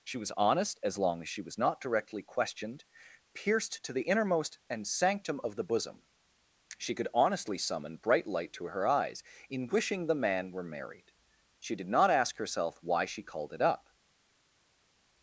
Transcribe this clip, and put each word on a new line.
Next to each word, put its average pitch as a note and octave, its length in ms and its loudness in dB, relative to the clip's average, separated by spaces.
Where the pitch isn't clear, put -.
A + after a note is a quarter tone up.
She - 140 -8
was G#2+ 180 -2
honest C3+ 480 4
as G2 140 0
long F2 240 2
as E2 80 -10
she - 120 -6
was E2 160 -10
not C#3 220 2
directly A2 440 -2
questioned, A2+ 640 -4
pierced - 500 -2
to C#3+ 100 -10
the B2+ 100 0
innermost F#3 560 2
and A2 180 -4
sanctum F#3 560 0
of G#2+ 120 -4
the G#2+ 80 -2
bosom. - 420 -2
She - 180 -4
could A2+ 180 -2
honestly B2+ 440 2
summon D#2+ 400 -4
bright - 280 2
light F2 280 -2
to G#2+ 120 -8
her F#2 220 0
eyes G2 340 0
in C3 180 -4
wishing F#3+ 380 0
the D#3+ 80 2
man F#2+ 360 2
were F2+ 140 -6
married. D2 480 -12
She - 180 -4
did F2+ 120 -8
not D#3 220 4
ask C3 280 2
herself F2+ 440 -2
why E2+ 220 2
she G2 180 -6
called D#2 300 -8
it E2 80 -12
up. - 300 0